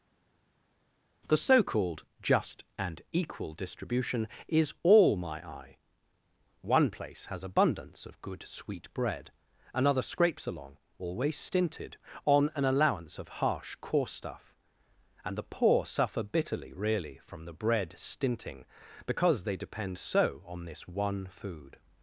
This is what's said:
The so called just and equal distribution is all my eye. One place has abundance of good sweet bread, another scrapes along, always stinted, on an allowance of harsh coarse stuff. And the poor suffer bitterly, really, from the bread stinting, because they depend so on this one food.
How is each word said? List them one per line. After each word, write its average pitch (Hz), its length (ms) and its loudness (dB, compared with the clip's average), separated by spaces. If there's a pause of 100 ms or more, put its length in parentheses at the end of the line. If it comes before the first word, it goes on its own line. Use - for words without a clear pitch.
(1300)
The 156 100 6
so 262 240 6
called 92 420 0 (180)
just - 420 2 (140)
and 87 220 -4 (120)
equal 127 420 -2
distribution 110 720 -2 (180)
is 156 360 0
all 175 340 8
my 82 300 -6
eye. 69 300 -14 (840)
One 127 300 4
place 73 360 -12
has 92 160 -6
abundance 92 640 0
of - 160 -14
good 95 260 -8
sweet - 460 -8
bread, 95 380 -4 (440)
another 131 280 2
scrapes - 440 0
along, 73 300 -8 (220)
always 98 400 -2
stinted, - 580 -2 (300)
on 143 300 6
an 139 100 0
allowance 131 520 0
of - 220 -12
harsh 98 400 0
coarse - 320 0
stuff. - 420 -12 (680)
And 95 140 -4
the 107 40 -4
poor 147 440 2
suffer - 360 -2
bitterly, 90 520 -4
really, 90 480 -2
from 82 240 -10
the 85 80 -10
bread 107 420 0
stinting, 98 720 -4 (400)
because 139 380 2
they 101 120 0
depend 95 420 -6
so 87 460 0
on 87 220 -8
this 80 200 -12
one 98 440 -2
food. 78 480 -10 (240)